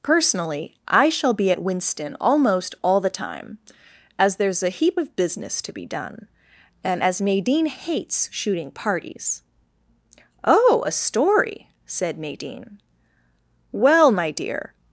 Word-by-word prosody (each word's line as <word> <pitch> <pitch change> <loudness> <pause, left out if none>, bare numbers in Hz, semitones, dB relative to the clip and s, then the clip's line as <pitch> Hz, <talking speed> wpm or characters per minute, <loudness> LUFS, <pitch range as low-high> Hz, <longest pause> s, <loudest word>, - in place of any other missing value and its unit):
Personally, 180 - +2
I 285 - +5
shall 290 -5 +1
be 200 -3 +1
at 180 - 0
Winston 180 -5 -1
almost 205 -8 +2
all 190 +2 +3
the 190 -1 -1
time, 215 - -10 0.6
as 195 0 +3
there's 195 -3 0
a 180 - +1
heap 345 - 0
of 325 -5 -4
business 180 -2 -2
to - - -10
be - - -12
done, - - -10 0.6
and 185 -1 -2
as 185 +1 +1
Nadine 200 +11 +1
hates 310 +3 -2
shooting 170 -9 -4
parties" - - -4 1.0
"Oh, 475 +1 +5
a - - -2
story!" 415 +2 +1 0.2
said 170 -4 -3
Nadine. 205 - -11 0.9
"Well, 300 +4 +6
my 175 -8 0
dear - - -7
200 Hz, 135 wpm, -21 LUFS, 180-290 Hz, 1.0 s, Well